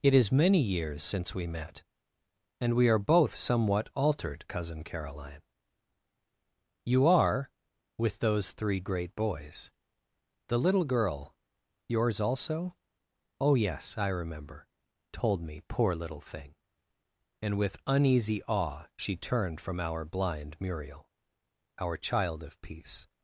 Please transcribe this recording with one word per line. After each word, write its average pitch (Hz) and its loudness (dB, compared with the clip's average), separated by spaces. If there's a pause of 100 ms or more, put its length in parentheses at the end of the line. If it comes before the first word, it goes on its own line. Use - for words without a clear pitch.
"It 135 6
is 117 6
many 170 6
years 85 0
since - -2
we 92 -2
met; 80 -8 (760)
and 120 0
we 120 6
are 110 6
both 147 4
somewhat 110 2
altered, 135 -2
Cousin 82 -6
Caroline." 76 -8 (1400)
"You 127 4
are, 131 4 (480)
with 113 0
those 107 0
three 101 -2
great 92 -4
boys. 80 -4 (800)
The 120 0
little 175 2
girl 101 -2 (520)
yours 117 0
also? 156 -2 (640)
Oh 147 4
yes, 104 0
I 104 0
remember 82 -6 (440)
told 98 0
me 80 -10
poor 104 2
little 80 -6
thing!" 71 -14 (840)
And 104 -2
with 101 0
uneasy 127 2
awe 82 -2 (100)
she - -4
turned 90 -2
from 90 -6
our 82 -4
blind 78 -4
Muriel, 78 -6 (680)
our 85 -4
child 87 -2
of - -16
peace. - -10 (180)